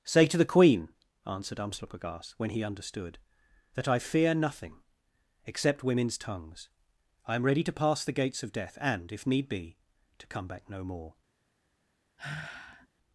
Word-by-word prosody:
"Say 160 -1 +8
to 165 - 0
the 165 - +7
Queen," 170 - +8 0.4
answered 95 +3 -7
Umslopogaas, 85 -4 -9
when 110 -1 -3
he 110 +1 -3
understood, 100 -3 -8 0.6
"that 130 +2 -4
I 125 -2 +4
fear 160 +5 +3
nothing, 145 - -3 0.6
except 145 -2 0
women's 120 -2 +1
tongues. 85 -6 -11 0.6
I 115 - -1
am 120 - -1
ready 140 +5 +4
to 175 - -3
pass 150 +1 +1
the 150 - -3
Gates 135 -3 -1
of 115 - -8
Death - - -7
and, 110 -12 -1
if 105 +2 -10
need 135 +1 +2
be, 90 -9 -8 0.4
to - - -20
come 90 - -8
back 90 +2 -14
no 95 -2 -10
more. 85 -3 -11
115 Hz, 155 wpm, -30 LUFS, 95-145 Hz, 0.6 s, Say